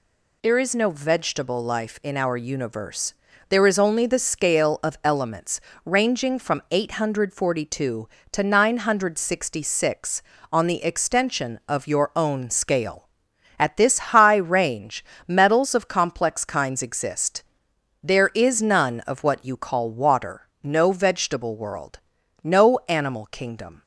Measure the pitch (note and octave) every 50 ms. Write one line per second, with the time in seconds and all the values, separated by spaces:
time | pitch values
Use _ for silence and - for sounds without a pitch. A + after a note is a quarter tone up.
0 | _ _ _ _ _ _ _ _ - A3+ A#3 B3 C4 A#3+ - A#3 A3 G3+ D#3+ C#3+
1 | C#3+ D#3 E3 E3+ D#3+ - - D#3+ C#3 B2+ B2 A#2+ A#2 A#2+ A#2+ A#2 A2+ A2+ - -
2 | - D3 C#3 C#3 C3+ B2+ B2 B2 A#2 B2 C3+ C3+ B2 A2+ - A2 G2+ - - -
3 | - - _ _ _ _ _ _ _ _ F#3+ F#3+ G3 G3+ F3+ G#3 G3+ G#3 G#3+ A#3
4 | A#3+ A#3 B3+ B3+ - - - _ G3+ F3+ E3 D#3 D#3 D3+ D3+ - - D#3 - -
5 | - D3+ D3+ C#3 C3 A#2 G#2+ F2+ _ - - - _ - - - _ D#3 F3+ G3
6 | G#3+ A#3 B3+ A3+ - B3+ C4 B3 - - D#3+ C#3+ _ _ E3 F#3 A3 - - -
7 | A3 G#3+ G#3 G#3 G#3 G3 _ - G3 F3 E3+ D#3+ D3+ _ - - D3 C3 A#2 A2
8 | A2 _ _ _ _ _ - - G3 G3+ G#3 G3+ G#3 A3 A#3+ A#3+ G3 A3+ G#3+ G3+
9 | F#3+ F3 D#3+ - - - F3+ E3+ - - - D#3+ D3 - - - - C#3+ - _
10 | - - - - _ _ - _ - _ - D#3+ E3 F3 F3 - - E3+ E3 -
11 | - - B3 B3 C4 B3 - - C#3 A#2 A2+ - _ - D3 C#3 - D3 D3 C#3+
12 | D3 - _ E3 D#3+ D3+ C#3+ C3 B2+ A#2 - - - - D3 B2+ A2 G2 D#2+ -
13 | _ _ _ _ _ _ _ _ _ _ _ - D3 D3 _ - G#3+ B3+ - -
14 | - - - A3+ G#3+ G#3 G#3+ G#3 F3+ E3 F#3 F#3+ F#3 D3 A#2+ G#2 G2 A2+ - -
15 | - - - - - - F3+ F#3+ F#3+ G3+ A3 A#3+ C#4 - - A#3 - _ - F#3+
16 | E3+ F3 - - F3+ D#3+ - - - - - D3+ C#3 C3 C3 B2+ C3 A2 - -
17 | - G2+ F2 - - - _ - _ _ _ _ _ _ _ _ _ _ _ _
18 | - D3 F#3+ F#3+ G3 - _ A3 A#3 C4 B3+ A3 A3 G#3+ G3+ F3+ C#3+ B2+ A#2+ A#2
19 | - - C3+ - - D3 C3+ - - B2+ B2+ - - - - B2 A#2 A2+ A2 A#2
20 | C3+ D3 C3+ A#2+ - F2 F#2 - _ _ _ _ - C#3+ D3 D#3+ E3 F#3 G3 F3+
21 | G3 F#3 F3+ - - - - B2 A#2+ A#2 A2 A2 A2 G#2 G2 F2 C#2 - - -
22 | _ _ _ _ _ _ _ _ - D3+ F3+ G3 G3 A#3 B3+ - _ - E3+ D#3
23 | C#3+ C#3 B2+ A2 G#2 _ - - C3 A#2+ A#2 G#2 G2 E2+ D#2+ D#2 _